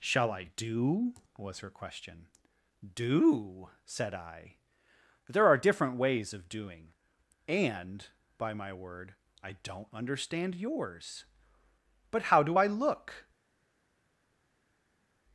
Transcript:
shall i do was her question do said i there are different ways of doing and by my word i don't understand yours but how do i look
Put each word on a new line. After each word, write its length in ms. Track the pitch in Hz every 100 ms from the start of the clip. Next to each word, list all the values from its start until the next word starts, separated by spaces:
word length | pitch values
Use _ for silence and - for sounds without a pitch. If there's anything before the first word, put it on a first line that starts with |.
shall 280 | - 139 117
i 140 | 95 85
do 580 | - 113 113 127 190 247 240 _ -
was 220 | 98 92
her 100 | 98
question 560 | - 95 - - 82 85 _ _ _ _ _
do 840 | 101 - 120 143 330 135 101 92 92 _
said 300 | - - 107
i 400 | 92 85 82 85 _ _ _ _ _ _ _ -
there 160 | 160
are 140 | 208 135
different 400 | 180 - 139 123
ways 360 | 131 123 101
of 140 | 101 85
doing 460 | 110 101 85 80 _ _ _ _ _ -
and 580 | 180 156 98 90 98 - _ _ _
by 160 | 110
my 180 | 107 98
word 440 | 95 92 87 92 - _ _
i 140 | 95 95
don't 300 | - 92 107
understand 600 | 110 123 139 - 165 185
yours 680 | 180 226 311 117 85 - - - _ _ _ _ _ _ _ _
but 200 | 226 -
how 120 | 165
do 160 | 147 180
i 100 | 202
look 580 | 208 285 - - - - _ _ _ _ _ _ _ _ _ _ _ _ _ _ _ _ _ _ _ _